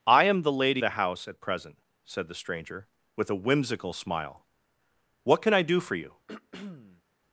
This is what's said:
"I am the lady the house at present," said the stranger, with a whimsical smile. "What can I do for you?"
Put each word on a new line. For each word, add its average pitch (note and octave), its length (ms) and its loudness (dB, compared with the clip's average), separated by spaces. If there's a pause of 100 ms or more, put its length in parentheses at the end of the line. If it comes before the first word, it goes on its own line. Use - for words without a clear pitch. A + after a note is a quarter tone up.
"I C3+ 160 8
am G3 180 4
the D3 100 2
lady C3+ 320 2
the A2 100 2
house F#2 380 -4
at G2 120 -16
present," E2 380 -6 (260)
said F#2 220 -6
the D#2 80 -14
stranger, F2 540 -10 (280)
with A2 140 -2
a G2+ 60 0
whimsical A2+ 560 0
smile. D#2+ 520 -8 (800)
"What D3 200 4
can G#3+ 120 2
I F#3 80 4
do E3+ 180 0
for - 140 -6
you?" D2+ 220 -10 (1160)